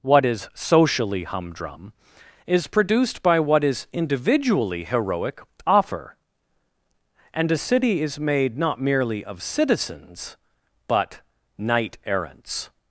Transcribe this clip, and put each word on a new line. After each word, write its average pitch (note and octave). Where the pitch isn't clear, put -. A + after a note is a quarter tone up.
What C3+
is A#2
socially A#2
humdrum E2+
is F3+
produced G#3+
by E3+
what D3+
is C#3
individually D3
heroic; G2
offer E3
and D#3+
a D#3+
city A#3+
is D3
made C#3
not D3
merely C3
of F#2+
citizens -
but G2+
knight A2+
errants. -